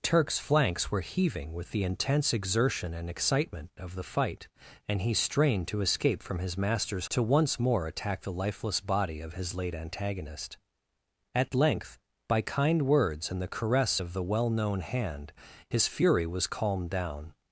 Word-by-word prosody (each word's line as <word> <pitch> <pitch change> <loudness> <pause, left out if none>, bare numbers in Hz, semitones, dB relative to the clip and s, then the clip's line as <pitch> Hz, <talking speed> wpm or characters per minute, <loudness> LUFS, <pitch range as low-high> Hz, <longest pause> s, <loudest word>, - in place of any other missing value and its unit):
Turk's 165 -3 +3
flanks 140 - +2
were 100 - 0
heaving 120 - -2
with 85 +1 -8
the 105 -3 -1
intense 135 - +1
exertion 105 -3 +1
and 85 0 -7
excitement 85 - 0
of 90 -1 -10
the 90 0 -6
fight, - - -2 0.4
and 105 -2 -1
he 115 +3 0
strained 115 - +3
to 105 +2 -2
escape 90 -4 +2
from 90 - -5
his 90 0 -4
master's 100 -1 -1
to 125 - +2
once 140 +3 +3
more 120 -9 +2
attack 95 +4 -4
the 95 - -6
lifeless 100 +1 -2
body 95 -5 -1
of 80 +1 -10
his 90 -2 -4
late 90 -1 -4
antagonist... 85 -1 -6 0.7
At 130 +2 0
length, 130 - +1 0.3
by 110 -1 +2
kind 145 +2 +2
words 110 - +3
and 90 0 -4
the 90 - -3
caress 115 +2 +2
of 90 -1 -4
the 95 - -2
well 110 +6 0
known 105 -4 0
hand, 80 - -5 0.3
his - - +4
fury 85 - +3
was 90 +1 0
calmed 95 -5 -2
down... 80 -4 -5
95 Hz, 170 wpm, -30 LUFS, 85-120 Hz, 0.7 s, his